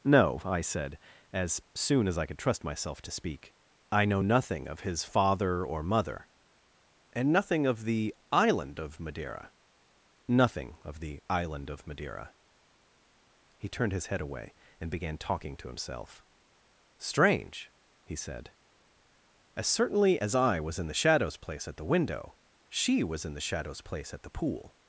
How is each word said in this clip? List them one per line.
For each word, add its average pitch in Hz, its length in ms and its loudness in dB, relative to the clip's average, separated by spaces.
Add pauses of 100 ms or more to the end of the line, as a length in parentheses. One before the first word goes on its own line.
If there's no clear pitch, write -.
"'No,' 95 400 6
I 92 180 0
said, 71 360 -4 (340)
as 92 300 -2 (140)
soon 127 320 2
as 85 100 0
I 82 80 0
could 76 140 -10
trust - 240 0
myself 76 400 -6
to - 80 -12
speak. - 420 -8 (380)
'I 104 140 4
know 101 160 4
nothing 98 460 2
of 73 140 -8
his 90 240 -4
father 95 640 2
or 78 160 -4
mother.' 98 460 -2 (840)
"'And 131 200 2
nothing 170 340 4
of 113 180 2
the 110 300 0 (180)
island 123 480 2
of 76 200 -8
Madeira?' 76 520 -8 (760)
"'Nothing 120 560 4
of 78 160 -10
the 76 280 -8
island 78 420 -2
of 71 160 -10
Madeira.' 65 480 -10 (1200)
"He 104 100 -8
turned 110 240 0
his 92 140 -4
head 92 160 -4
away, 67 320 -8 (260)
and 82 100 -6
began 80 280 -4
talking 80 400 -6
to - 100 -14
himself. - 560 -12 (720)
"'Strange!' 143 720 0 (360)
he 78 100 -8
said. - 360 -10 (1040)
'As - 120 -2
certainly 202 540 4
as 104 120 0
I 123 260 4
was 78 180 -4
in 82 100 -2
the 78 60 -6
Shadow's 151 420 4
place - 320 -10
at 76 80 -10
the - 80 -10
window, 117 520 0 (340)
she 254 340 0
was 80 220 -4
in 76 80 -6
the 73 60 -8
Shadow's 78 420 -6
place - 320 -8
at - 80 -14
the - 80 -14
pool! - 460 -4 (120)